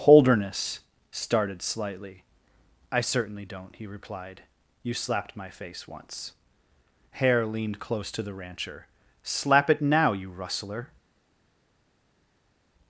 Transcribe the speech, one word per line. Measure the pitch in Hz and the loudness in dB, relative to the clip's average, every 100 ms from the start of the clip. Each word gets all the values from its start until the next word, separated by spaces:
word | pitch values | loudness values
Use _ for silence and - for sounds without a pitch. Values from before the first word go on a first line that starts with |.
Holderness | - 151 131 117 98 - - - _ _ _ | 12 10 10 4 0 -6 -10 -10 _ _ _
started | - - 113 101 92 | -14 -2 -2 -2 -6
slightly. | - 113 104 92 98 95 _ _ _ _ _ _ _ | -8 -6 -8 -8 -14 -18 _ _ _ _ _ _ _
"I | 123 | -2
certainly | 117 127 104 104 | 0 -2 -2 -8
don't," | 98 95 92 | -12 -12 -14
he | - 107 | -14 -12
replied. | 101 - 98 92 92 - _ _ _ | -12 -12 -12 -12 -16 -20 _ _ _
"You | 120 | -6
slapped | 117 - 107 - | -6 -2 -4 -4
my | 107 92 | -14 -16
face | - 90 85 - | -14 -14 -14 -14
once." | 80 - - - _ _ _ _ _ _ _ _ | -16 -14 -16 -16 _ _ _ _ _ _ _ _
Hare | - 131 120 | 0 2 2
leaned | 110 110 107 104 | 0 -4 -4 -6
close | - 110 101 | -6 -6 -4
to | - | -8
the | 101 | -8
rancher. | 98 90 90 - 73 - _ _ _ | -10 -14 -12 -12 -12 -20 _ _ _
"Slap | - - 143 135 - | -10 -6 6 6 6
it | 147 | 2
now | 143 156 147 | 4 4 2
you | 101 95 | 0 -6
rustler!" | 90 92 - 98 107 131 _ _ _ _ _ _ _ _ _ _ _ _ _ _ _ _ _ _ _ | -10 -8 -8 -8 -10 -10 _ _ _ _ _ _ _ _ _ _ _ _ _ _ _ _ _ _ _